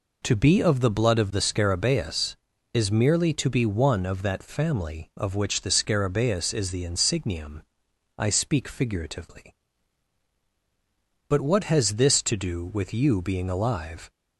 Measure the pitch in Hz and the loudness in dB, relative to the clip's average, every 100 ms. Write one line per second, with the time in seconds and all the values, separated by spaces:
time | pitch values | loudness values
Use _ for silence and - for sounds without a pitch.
0 | _ _ - 113 139 202 226 131 123 107 | _ _ -2 4 6 6 4 2 2 4
1 | 110 113 101 95 - - 104 92 117 131 | 2 4 2 0 -2 0 0 2 0 0
2 | 78 - - - _ _ _ 123 101 110 | -2 -6 -6 -8 _ _ _ -2 2 2
3 | 127 170 170 147 139 123 117 101 139 107 | 4 4 0 0 0 2 0 2 2 2
4 | 92 95 101 95 - - 160 123 80 82 | 0 -2 -2 -4 -6 -4 -2 -2 -4 -8
5 | - - 104 101 101 - 98 - - 104 | -14 -6 -4 -2 -2 -2 0 -2 0 0
6 | 98 98 123 90 - 117 95 90 85 85 | 0 0 0 -2 -4 -4 -4 -4 -6 -2
7 | - 170 123 80 76 76 _ _ _ _ | 0 0 -4 -6 -8 -14 _ _ _ _
8 | _ - 107 - - 143 - - 123 95 | _ -4 0 0 0 -2 -2 -4 -2 -2
9 | 78 - 87 - - _ _ _ _ _ | -6 -10 -12 -20 -20 _ _ _ _ _
10 | _ _ _ _ _ _ _ _ _ _ | _ _ _ _ _ _ _ _ _ _
11 | _ _ _ 147 139 202 - 160 101 107 | _ _ _ 0 2 0 2 2 2 2
12 | 139 - - 104 95 87 90 104 95 110 | 2 2 0 -2 -2 -4 -6 -6 -4 0
13 | 147 101 87 92 92 92 113 98 80 82 | 2 2 0 -2 -2 0 0 -2 -6 -14
14 | - _ _ | -16 _ _